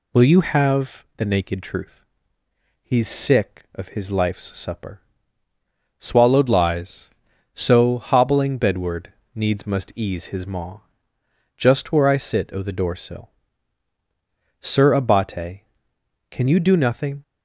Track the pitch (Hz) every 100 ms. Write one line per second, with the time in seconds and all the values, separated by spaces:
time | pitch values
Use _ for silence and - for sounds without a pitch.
0 | _ 120 127 180 - 147 139 135 131 -
1 | _ _ 104 98 - 95 - 92 - _
2 | _ _ _ _ _ _ _ _ _ 123
3 | 110 - - 127 98 - _ - 92 107
4 | 95 98 90 - - - - 87 - 104
5 | _ _ _ _ _ _ _ _ _ _
6 | - 120 123 135 131 98 85 85 92 -
7 | - _ _ _ _ - - 120 123 123
8 | - 127 127 143 139 127 110 92 87 85
9 | - _ _ 110 107 104 - 98 - -
10 | 104 90 - 95 92 92 82 - _ _
11 | _ _ _ _ _ _ 127 135 - 156
12 | 139 139 - 104 85 98 98 92 90 85
13 | - 87 - _ _ _ _ _ _ _
14 | _ _ _ _ _ _ - - 143 135
15 | 117 101 95 - 85 98 _ _ _ _
16 | _ _ _ - 127 180 175 185 127 117
17 | 143 143 _ _